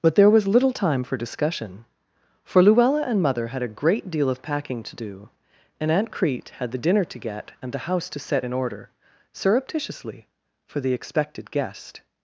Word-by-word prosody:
But 165 -1 +4
there 200 0 +9
was 215 -2 +6
little 250 +6 +5
time 155 - 0
for 125 - -4
discussion; 115 - -4 0.6
for 180 - +5
Luella 240 +9 +6
and 225 -8 +1
mother 130 -7 0
had 130 +2 -6
a 125 - -1
great 165 - 0
deal 150 -5 +1
of 130 0 -3
packing 145 -4 -4
to - - -11
do, 105 -2 -10 0.5
and 155 +1 0
Aunt 200 +7 +1
Crete 145 - -2
had 125 -2 -5
the 130 - -3
dinner 180 - +2
to - - -12
get 105 -3 -8
and 125 - -7
the - - -6
house 180 -1 -1
to 145 - -7
set 140 -2 -1
in 125 - -5
order, 125 -1 -4 0.4
surreptitiously, 260 +9 -2 0.4
for 145 - -5
the 130 -1 0
expected 150 +4 -4
guest. - - -5
150 Hz, 190 wpm, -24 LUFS, 125-195 Hz, 0.6 s, there